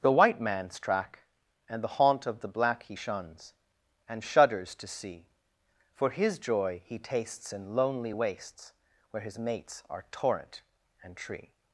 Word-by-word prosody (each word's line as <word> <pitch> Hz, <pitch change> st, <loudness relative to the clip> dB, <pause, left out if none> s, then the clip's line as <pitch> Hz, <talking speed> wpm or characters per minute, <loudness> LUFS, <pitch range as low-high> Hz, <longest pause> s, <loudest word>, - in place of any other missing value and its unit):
The 135 Hz, -, +7 dB
white 215 Hz, -, +8 dB
man's 95 Hz, -4 st, -3 dB
track 95 Hz, 0 st, -1 dB, 0.5 s
and 115 Hz, 0 st, -6 dB
the -, -, 0 dB
haunt 140 Hz, +2 st, +5 dB
of 120 Hz, -1 st, -5 dB
the -, -, -7 dB
black 120 Hz, +3 st, +1 dB
He 105 Hz, -, -13 dB
shuns, 90 Hz, -4 st, -8 dB, 0.5 s
and 115 Hz, -1 st, -8 dB
shudders 115 Hz, -, +6 dB
to -, -, -12 dB
see; 85 Hz, -4 st, -10 dB, 0.7 s
For 135 Hz, -1 st, +1 dB
his 195 Hz, +3 st, +1 dB
joy 95 Hz, -2 st, -1 dB
he 115 Hz, +2 st, -9 dB
tastes 115 Hz, 0 st, -5 dB
in 100 Hz, +1 st, -9 dB
lonely 130 Hz, -4 st, +1 dB
wastes 110 Hz, +2 st, -5 dB, 0.4 s
Where 110 Hz, -1 st, -6 dB
his 110 Hz, 0 st, -11 dB
mates 115 Hz, -3 st, -5 dB
are -, -, -9 dB
torrent -, -, -2 dB, 0.4 s
and 90 Hz, -1 st, -17 dB
tree. -, -, -11 dB
115 Hz, 160 wpm, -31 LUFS, 95-120 Hz, 0.7 s, white